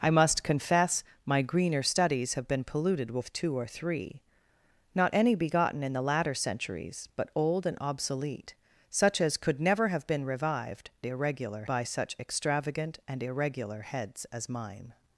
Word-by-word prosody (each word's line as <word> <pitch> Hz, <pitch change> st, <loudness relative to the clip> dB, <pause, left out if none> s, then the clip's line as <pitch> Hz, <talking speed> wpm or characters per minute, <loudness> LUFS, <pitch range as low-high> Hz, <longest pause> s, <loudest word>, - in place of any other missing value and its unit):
I 155 Hz, -, +6 dB
must 160 Hz, 0 st, +7 dB
confess 175 Hz, +5 st, +3 dB, 0.2 s
my 140 Hz, -1 st, +4 dB
greener 165 Hz, 0 st, +2 dB
studies 135 Hz, -4 st, +3 dB
have 130 Hz, -3 st, -5 dB
been 135 Hz, -1 st, 0 dB
polluted 150 Hz, -3 st, -1 dB
with 125 Hz, 0 st, -5 dB
two 165 Hz, -6 st, -2 dB
or 120 Hz, -2 st, -3 dB
three; 155 Hz, +3 st, -5 dB, 0.8 s
not 180 Hz, -1 st, +4 dB
any 225 Hz, +3 st, +6 dB
begotten 165 Hz, -4 st, +1 dB
in 135 Hz, 0 st, -2 dB
the 130 Hz, -, -1 dB
latter 145 Hz, +2 st, +2 dB
centuries, 125 Hz, -, -4 dB
but -, -, -3 dB
old 170 Hz, +4 st, +2 dB
and 170 Hz, -, -2 dB
obsolete, 140 Hz, -1 st, -4 dB, 0.3 s
such 200 Hz, 0 st, +4 dB
as 160 Hz, -4 st, +3 dB
could 155 Hz, -4 st, -1 dB
never 205 Hz, +7 st, +4 dB
have 165 Hz, -7 st, -3 dB
been 150 Hz, -4 st, 0 dB
revived 130 Hz, -5 st, -3 dB
irregular 130 Hz, -4 st, -3 dB
by 125 Hz, 0 st, 0 dB
such 120 Hz, -, -3 dB
extravagant 150 Hz, +4 st, -2 dB
and 130 Hz, -2 st, -7 dB
irregular 130 Hz, -4 st, -3 dB
heads 110 Hz, -1 st, -7 dB
as 115 Hz, -1 st, -6 dB
mine. 115 Hz, -1 st, -9 dB
145 Hz, 160 wpm, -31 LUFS, 125-165 Hz, 0.8 s, must